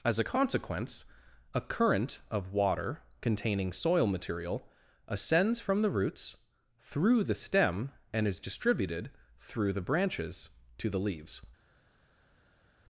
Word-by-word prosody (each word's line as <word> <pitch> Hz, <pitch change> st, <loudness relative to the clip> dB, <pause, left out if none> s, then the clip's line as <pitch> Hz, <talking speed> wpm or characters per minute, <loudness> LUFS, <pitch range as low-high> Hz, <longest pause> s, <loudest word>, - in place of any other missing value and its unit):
As -, -, +2 dB
a -, -, +4 dB
consequence, 265 Hz, +1 st, +1 dB, 0.5 s
a -, -, 0 dB
"current" 205 Hz, -, +1 dB
of 100 Hz, -3 st, -4 dB
water 100 Hz, -1 st, 0 dB, 0.2 s
containing 105 Hz, -4 st, 0 dB
soil 165 Hz, -, +3 dB
material 90 Hz, -3 st, -3 dB, 0.4 s
ascends 165 Hz, -, +4 dB
from 200 Hz, -2 st, +1 dB
the 215 Hz, -1 st, +3 dB
roots, 95 Hz, -, 0 dB, 0.4 s
through 215 Hz, +8 st, +3 dB
the -, -, 0 dB
stem, 135 Hz, -, +2 dB, 0.2 s
and 110 Hz, -1 st, +1 dB
is 100 Hz, -1 st, -1 dB
distributed 95 Hz, -, -1 dB, 0.3 s
through 100 Hz, -, -2 dB
the 95 Hz, -2 st, -5 dB
branches 135 Hz, -, 0 dB, 0.3 s
to 110 Hz, -, -2 dB
the 95 Hz, -1 st, -1 dB
leaves. 85 Hz, -6 st, 0 dB
105 Hz, 120 wpm, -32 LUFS, -, 0.5 s, a